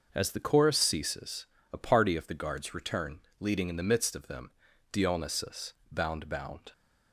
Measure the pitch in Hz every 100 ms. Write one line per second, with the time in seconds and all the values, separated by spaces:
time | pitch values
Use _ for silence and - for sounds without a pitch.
0 | _ - 98 - - 147 151 147 - 82
1 | - - - - - _ _ - - 120
2 | 104 82 - 80 78 71 - 85 - 101
3 | 73 - _ _ 101 98 90 85 92 117
4 | - 82 - 65 - _ _ _ _ 101
5 | 92 87 73 - - - - _ _ -
6 | 80 80 76 76 67 71 - _ _ _
7 | _